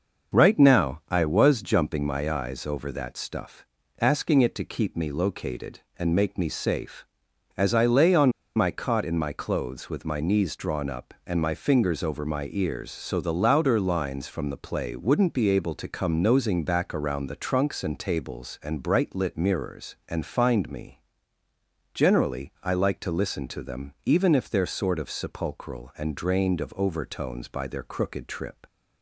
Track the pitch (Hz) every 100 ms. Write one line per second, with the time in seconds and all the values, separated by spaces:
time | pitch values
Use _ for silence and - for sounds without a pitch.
0 | _ _ _ 101 165 214 139 120 71 73
1 | _ 90 78 85 139 120 95 98 76 76
2 | 71 69 73 76 62 65 76 71 69 67
3 | 64 - - 65 - - _ _ _ _
4 | 120 147 - 143 120 - 90 - 104 85
5 | 80 71 90 - 69 60 55 - _ -
6 | 85 87 101 - 82 - - 76 57 -
7 | - _ _ _ _ - 98 113 120 123
8 | 170 175 139 - _ 220 90 - - 113
9 | 82 85 76 76 - 92 64 64 - 76
10 | 80 76 80 104 87 - 92 78 69 64
11 | - - - 85 80 78 - 131 92 78
12 | 82 76 73 76 71 95 90 62 57 -
13 | - 92 80 82 110 147 147 113 92 87
14 | 71 67 - - 73 69 - 80 64 60
15 | 92 156 185 - 104 98 85 78 90 -
16 | 90 80 98 131 113 90 78 87 87 78
17 | 73 71 69 73 - 131 147 - 90 73
18 | - 82 67 62 64 - 76 78 85 104
19 | 143 95 92 - 92 87 53 50 - -
20 | _ 82 73 - 123 117 67 65 52 -
21 | _ _ _ _ _ _ _ _ _ -
22 | 156 202 85 64 71 _ 92 92 98 98
23 | 98 85 98 - 69 - 65 64 71 _
24 | - 170 185 143 - 101 87 - 95 82
25 | 69 - 92 - 82 - - 62 62 -
26 | 78 73 87 92 95 87 71 90 98 80
27 | 67 - 65 60 60 - 67 67 - -
28 | 107 73 62 - 64 - - _ _ _